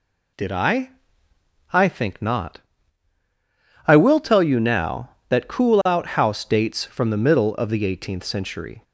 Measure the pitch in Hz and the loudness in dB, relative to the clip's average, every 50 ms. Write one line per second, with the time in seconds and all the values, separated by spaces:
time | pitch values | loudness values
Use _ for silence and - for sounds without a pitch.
0 | _ _ _ _ _ _ _ - 101 92 95 90 101 147 214 262 262 262 _ _ | _ _ _ _ _ _ _ -10 -8 -6 -4 -2 -2 -2 -2 -2 -6 -8 _ _
1 | _ _ _ _ _ _ _ _ _ _ _ _ _ _ - 180 196 180 - - | _ _ _ _ _ _ _ _ _ _ _ _ _ _ 0 0 0 0 0 -4
2 | 120 98 - - 104 110 120 117 87 80 _ - _ _ _ _ _ _ _ _ | -6 -6 -6 -6 -4 -4 -4 -4 -6 -10 _ -20 _ _ _ _ _ _ _ _
3 | _ _ _ _ _ _ _ _ _ _ _ _ _ _ _ _ _ - 156 151 | _ _ _ _ _ _ _ _ _ _ _ _ _ _ _ _ _ 6 6 6
4 | 175 254 311 302 - - 226 196 175 151 131 117 113 117 120 95 82 85 69 - | 6 6 4 2 2 2 2 2 4 2 0 0 2 0 0 0 -2 -4 -6 -8
5 | 127 - _ _ _ _ 123 123 - - - - 254 240 226 202 - 185 175 175 | -12 -14 _ _ _ _ -2 -2 -2 -4 -2 0 2 4 4 4 2 2 0 -2
6 | - - - - 131 110 104 - - _ 113 107 110 110 - - - - - - | -4 -4 -2 0 0 0 -2 -4 -4 _ 0 0 0 -2 -6 -8 -12 -10 -6 -4
7 | 123 110 107 104 110 143 165 135 104 107 - - 113 107 113 107 104 95 95 - | -2 -2 0 0 2 2 2 2 2 0 -2 -4 -6 -4 -4 -4 -2 -4 -4 -6
8 | - - 95 90 - - - 101 95 - - - 80 55 55 110 _ _ | -8 -10 -10 -8 -8 -8 -8 -8 -8 -8 -10 -12 -12 -14 -16 -18 _ _